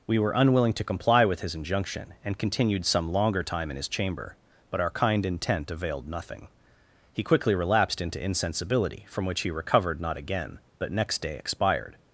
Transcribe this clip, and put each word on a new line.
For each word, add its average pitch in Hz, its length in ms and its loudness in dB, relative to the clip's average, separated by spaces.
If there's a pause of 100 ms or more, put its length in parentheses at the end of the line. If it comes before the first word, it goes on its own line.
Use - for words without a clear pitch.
We 110 120 4
were 107 140 2
unwilling 127 400 4
to - 100 -4
comply 117 420 4
with 92 160 0
his 85 140 -6
injunction, 95 680 -6
and 101 140 -4
continued 104 480 0
some 82 260 2
longer 98 320 2
time 82 280 -4
in 67 60 -8
his 71 100 -6
chamber; - 480 -4 (340)
but 90 120 -2
our 87 100 0
kind 107 340 2
intent 87 460 -2
availed 80 360 -6
nothing. - 420 -10 (640)
He 110 120 -4
quickly 151 300 4
relapsed 92 480 2
into 80 220 -4
insensibility, 92 840 -2
from 95 160 -4
which 92 160 -2
he 87 100 -2
recovered 82 480 2
not 82 180 -2
again, 82 420 -6 (180)
but - 140 -4
next 104 280 -2
day 76 160 -6
expired. - 600 -2 (160)